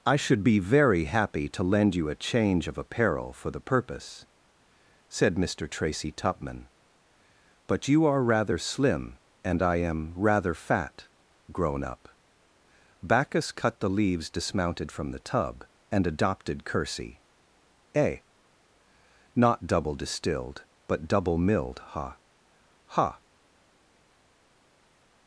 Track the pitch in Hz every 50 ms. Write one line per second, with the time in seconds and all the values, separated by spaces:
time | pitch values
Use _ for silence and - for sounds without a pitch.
0 | _ 120 135 147 - - 135 107 95 - 107 104 87 92 123 147 147 127 98 85
1 | 80 73 95 113 104 - - 82 73 73 - - 90 90 104 104 104 104 87 90
2 | 78 76 71 - - - - 120 110 101 92 87 76 78 71 73 69 _ - -
3 | 117 101 78 64 60 64 64 - - 82 69 73 - - 131 127 - - 69 -
4 | - - - - - _ _ _ _ _ _ _ _ _ _ _ _ _ _ _
5 | _ _ - - - 107 82 95 90 82 - - 80 76 - - - 78 76 -
6 | - 78 - - - 95 90 - - 67 64 62 62 _ _ _ _ _ _ _
7 | _ _ _ _ _ _ _ _ _ _ _ _ _ - - - - - 143 156
8 | 160 147 139 139 127 117 113 110 107 101 95 82 - - - - 139 135 90 69
9 | 60 60 62 _ _ _ _ _ - 95 87 82 92 90 87 87 87 85 80 80
10 | 78 80 85 87 101 107 104 104 87 90 80 - - - 131 101 76 67 _ -
11 | - _ _ _ _ _ _ _ _ - - 95 87 78 71 69 69 65 62 _
12 | _ - _ _ _ _ _ _ _ _ _ _ _ _ _ _ _ _ _ _
13 | - 85 113 123 147 - - 170 - - - - - 117 - _ - 98 95 104
14 | 107 95 90 82 78 - - 87 - - - 95 87 85 85 - 85 73 - -
15 | 80 69 64 71 _ - - 123 85 62 60 - - _ _ _ _ _ 107 98
16 | 90 87 80 - 113 95 95 _ - - - 71 - - - 95 76 - - -
17 | 60 57 62 _ _ _ _ _ _ _ _ _ _ _ _ _ _ _ - 147
18 | 143 92 67 - _ _ _ _ _ _ _ _ _ _ _ _ _ _ _ _
19 | _ _ _ _ _ _ _ 123 120 120 117 - 90 82 98 85 78 78 73 69
20 | 73 - - - - 92 78 65 62 64 69 - - _ _ _ _ - 92 -
21 | 78 78 107 101 87 90 85 82 87 95 110 90 67 62 64 - - - - 80
22 | 69 65 - _ _ _ _ _ _ _ _ _ _ _ _ _ _ _ - 180
23 | 135 76 - - _ _ _ _ _ _ _ _ _ _ _ _ _ _ _ _
24 | _ _ _ _ _ _ _ _ _ _ _ _ _ _ _ _ _ _ _ _
25 | _ _ _ _ _